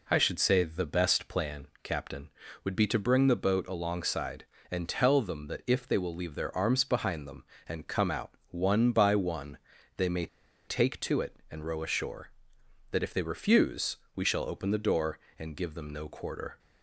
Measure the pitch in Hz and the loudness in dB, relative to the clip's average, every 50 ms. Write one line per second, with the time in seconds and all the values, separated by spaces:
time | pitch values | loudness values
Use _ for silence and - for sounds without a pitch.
0 | _ - 170 156 - - 92 - - - 98 92 90 80 78 87 87 73 - 90 | _ 0 2 2 2 0 0 0 2 4 4 4 4 2 0 -4 -4 0 2 2
1 | 90 90 - - - _ - 87 80 73 73 73 71 - _ _ _ - 80 73 | 4 4 2 -2 -2 _ -2 -2 -2 -2 -6 -10 -12 -14 _ _ _ -6 -6 -4
2 | - - - 71 71 - _ - - - - - _ 98 92 95 107 101 - 107 | -4 -6 -10 -10 -10 -14 _ -20 -20 -20 -20 -6 _ -4 2 2 2 4 4 0
3 | 98 117 127 131 135 135 123 95 - 95 95 95 - - 95 85 85 85 87 90 | 4 4 4 6 6 6 4 4 4 2 2 2 0 -2 -4 -4 -2 -2 -2 -2
4 | 85 - - 87 71 65 67 - - _ _ - _ - 90 87 87 - - - | -2 -2 -4 -2 -4 -4 -8 -10 -16 _ _ -20 _ -6 -4 -4 -2 -4 0 2
5 | 123 131 143 143 113 90 82 73 73 73 - - _ - 123 120 - - 123 101 | 2 4 4 2 2 -2 -6 -6 -6 -8 -8 -6 _ 0 0 0 0 -2 -2 0
6 | 90 87 82 85 90 82 - 85 80 78 - 90 98 113 131 131 - - 127 123 | 0 -2 -4 -4 -6 -6 -4 -4 -6 -4 -2 0 2 2 2 0 2 0 0 0
7 | - 101 85 78 71 69 67 71 - _ - - _ - 85 80 - - - - | 0 -2 -2 -4 -8 -10 -12 -14 -16 _ -20 -20 _ -8 -8 -8 -8 -4 0 0
8 | 101 90 80 65 - - _ _ _ _ - 85 90 95 101 110 117 123 107 113 | 0 0 0 -4 -6 -10 _ _ _ _ -4 0 2 4 4 6 4 4 6 6
9 | 104 101 104 104 90 90 85 73 69 73 - - _ _ - - - _ _ - | 6 6 6 4 2 0 -2 -4 -6 -10 -12 -16 _ _ -20 -20 -20 _ _ 0
10 | 92 90 87 90 85 - _ _ _ _ _ _ _ _ - - 120 135 - - | 0 0 2 0 -2 -4 _ _ _ _ _ _ _ _ 2 2 2 2 2 -4
11 | - - 151 117 76 - - - - - 85 78 76 80 82 80 80 78 - - | -4 -2 -2 -2 -2 -4 -8 -16 -16 -12 -10 -8 -4 -4 -4 -4 -2 -2 -2 -4
12 | - 62 55 - - - - - - - - - - - - - - - - 92 | -4 -6 -8 -12 -14 -18 -20 -20 -20 -20 -20 -20 -20 -20 -20 -20 -14 -4 -2 -2
13 | 90 - - 95 85 80 82 - - 196 226 220 - 65 60 - - - - _ | -2 0 -2 -4 -2 -2 -6 -4 2 4 6 6 4 2 -2 -6 -6 -6 -8 _
14 | _ _ _ 95 95 - - 85 64 - 87 - - 98 104 107 107 104 90 82 | _ _ _ -2 -2 0 0 0 -2 -4 -4 -4 -2 0 0 0 2 2 2 2
15 | 78 78 78 - _ _ _ - 80 80 78 78 90 82 76 78 76 73 73 73 | 0 -2 -4 -8 _ _ _ -10 -10 -10 -6 -6 -6 -6 -6 -8 -8 -8 -8 -8
16 | 78 76 - - - 80 76 - 50 - - _ _ _ _ _ | -8 -8 -10 -8 -8 -8 -6 -6 -8 -10 -10 _ _ _ _ _